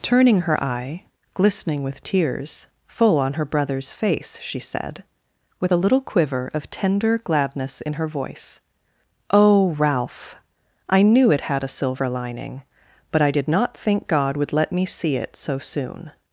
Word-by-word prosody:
Turning 245 -5 +5
her 160 -3 0
eye, 135 +6 -5 0.3
glistening 185 -7 +1
with 135 0 -7
tears, 155 -5 -2 0.2
full 225 -8 +3
on 135 0 0
her 155 +1 -2
brother's 140 -2 -2
face, 215 - -2
she - - -5
said, - - -7 0.6
with 180 0 +1
a 175 - +5
little 200 +10 +3
quiver 140 - -1
of 155 -1 -6
tender 200 +4 +1
gladness 140 -8 -2
in 150 -1 -5
her 160 +1 -2
voice: 145 -4 -7 0.7
"Oh, 205 -2 +6
Ralph, 145 -5 -2 0.5
I 190 +1 +5
knew 235 +4 +6
it 145 - +3
had 140 -1 -2
a - - -2
silver 130 -1 -2
lining, 125 +1 -7 0.5
but 155 - +2
I 145 -1 +4
did 140 -1 -1
not 190 +10 +1
think 205 -1 -1
God 140 -2 +1
would 145 0 -2
let 155 +4 +1
me 180 +1 0
see 160 -6 -2
it - - -6
so 135 -2 -3
soon." 135 -1 -6
150 Hz, 165 wpm, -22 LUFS, 135-190 Hz, 0.7 s, Oh